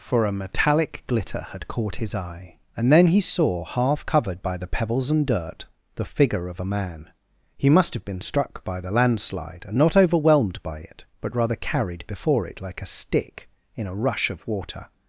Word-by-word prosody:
For 120 Hz, -3 st, +1 dB
a 105 Hz, -, -1 dB
metallic 150 Hz, -, 0 dB
glitter 115 Hz, -6 st, -2 dB
had -, -, -12 dB
caught 110 Hz, -4 st, -4 dB
his 110 Hz, -4 st, -1 dB
eye, 90 Hz, -1 st, -9 dB, 0.2 s
and 120 Hz, +4 st, +1 dB
then 170 Hz, +4 st, +8 dB
he 190 Hz, +5 st, +4 dB
saw, 155 Hz, -, +3 dB
half 130 Hz, -, -1 dB
covered 95 Hz, -, 0 dB
by 90 Hz, -1 st, -4 dB
the 90 Hz, 0 st, -9 dB
pebbles 115 Hz, +7 st, -2 dB
and 155 Hz, -1 st, +2 dB
dirt, 100 Hz, -, -4 dB, 0.3 s
the -, -, -6 dB
figure 120 Hz, -11 st, +1 dB
of 90 Hz, +1 st, -13 dB
a 90 Hz, -, -5 dB
man. 95 Hz, -6 st, -6 dB, 0.4 s
He 140 Hz, -, +2 dB
must 175 Hz, +4 st, +6 dB
have 120 Hz, -, -5 dB
been 95 Hz, -2 st, -8 dB
struck 140 Hz, +9 st, -1 dB
by 90 Hz, -1 st, -6 dB
the 90 Hz, +1 st, -8 dB
landslide 115 Hz, -6 st, 0 dB
and 105 Hz, +5 st, -3 dB
not 155 Hz, +4 st, +4 dB
overwhelmed 155 Hz, -, +4 dB
by 80 Hz, -1 st, -8 dB
it, -, -, -19 dB, 0.2 s
but -, -, -6 dB
rather 115 Hz, -1 st, 0 dB
carried 90 Hz, -, -4 dB
before 110 Hz, -, -1 dB
it -, -, -14 dB
like 95 Hz, -2 st, -10 dB
a -, -, -1 dB
stick -, -, +2 dB, 0.3 s
in 110 Hz, -, -6 dB
a 95 Hz, 0 st, -8 dB
rush 120 Hz, +4 st, 0 dB
of -, -, -14 dB
water. 100 Hz, -6 st, -7 dB
115 Hz, 200 wpm, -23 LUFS, 90-145 Hz, 0.4 s, then